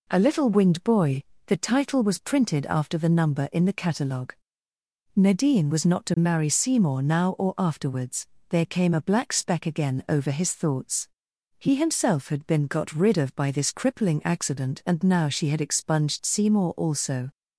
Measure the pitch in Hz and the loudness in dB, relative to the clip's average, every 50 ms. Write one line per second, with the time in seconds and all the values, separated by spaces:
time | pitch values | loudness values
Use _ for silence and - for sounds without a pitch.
0 | _ _ - 185 196 277 311 330 294 240 190 208 196 185 165 170 _ 233 233 208 | _ _ 2 4 4 4 2 2 0 2 4 4 4 4 2 2 _ 2 2 4
1 | 170 143 135 139 - _ - - _ - 202 170 - - 233 277 277 - - 262 | 2 2 0 -4 -6 _ -20 -20 _ -4 -4 -2 0 0 0 0 0 0 0 0
2 | 220 208 180 - _ - - 285 240 - 160 143 139 - 175 156 147 - 175 160 | 2 2 0 -2 _ -2 2 2 2 2 0 -2 -2 0 -2 -2 -2 -2 -4 0
3 | 160 165 165 170 165 151 143 139 139 - - 170 175 196 196 - - 175 147 - | 2 2 2 4 2 2 0 -2 -4 -2 0 0 0 0 0 -2 -4 -4 -2 -2
4 | 147 135 135 127 127 - - _ _ _ _ _ _ _ _ _ _ _ _ _ | -4 -4 -4 -6 -8 -10 -14 _ _ _ _ _ _ _ _ _ _ _ _ _
5 | _ _ _ 208 190 196 196 180 269 285 285 202 151 143 156 160 - 170 180 - | _ _ _ 4 4 4 4 2 2 2 4 2 2 2 0 2 2 2 0 0
6 | _ - 175 165 170 170 170 160 156 151 - - - 254 262 247 190 147 131 131 | _ -2 0 2 2 2 2 0 0 0 0 -2 0 0 2 2 2 2 0 -2
7 | 135 143 160 170 180 185 - - 190 190 - - 196 170 147 - - 143 127 127 | 0 0 2 2 2 0 0 0 -2 -2 -2 0 -2 -2 -2 -4 -6 -6 -4 -4
8 | 127 127 - - - _ - - _ _ - 170 165 _ - 180 180 175 170 156 | -6 -6 -8 -12 -12 _ -20 -20 _ _ -2 -2 -2 _ 0 0 2 2 2 0
9 | - - 196 233 285 _ - - - - 180 160 - 170 151 - 151 139 131 131 | 0 0 0 0 0 _ -6 -4 -2 -2 -4 -2 -2 -6 -4 -2 -2 -2 -2 -4
10 | - - 160 147 139 151 139 147 180 - - - - 156 135 131 - - - - | -4 -2 -2 -2 0 -2 -2 -2 -2 -4 -4 -2 -2 -2 -2 -4 -4 -6 -8 -8
11 | - _ _ _ _ _ _ _ _ _ _ _ - - 277 262 320 330 - - | -8 _ _ _ _ _ _ _ _ _ _ _ 0 0 0 2 0 -2 0 0
12 | - 262 175 139 - - 151 143 - - 160 151 147 135 - 156 - - 156 151 | 2 2 2 0 0 -4 -6 -6 -2 0 0 0 0 0 -2 -4 -4 -4 -2 2
13 | 185 220 214 175 139 131 _ - 143 139 135 143 143 - - - - 262 - - | 2 2 4 2 0 -2 _ -4 -4 -2 -2 -2 -4 -4 -6 -2 -4 -4 -2 0
14 | 226 180 151 147 - 170 175 - - - 143 131 135 131 139 - _ - 180 156 | 0 0 0 0 0 -2 -2 -2 -4 -6 -4 -4 -4 -6 -6 -6 _ -2 -2 2
15 | - 185 185 175 156 143 131 - 165 143 151 156 151 - - - - - 156 156 | 2 2 2 2 2 -2 -2 -2 -2 -2 -2 -2 -2 -4 -4 -6 -2 0 0 0
16 | 151 147 - - - - - - 208 214 214 208 185 165 - - 170 160 151 - | 0 -2 -4 -6 -6 -4 -2 0 2 2 2 2 0 -2 -2 -2 -4 -2 -2 -4
17 | - - 135 127 123 139 _ _ _ _ _ | -4 -4 -4 -6 -6 -8 _ _ _ _ _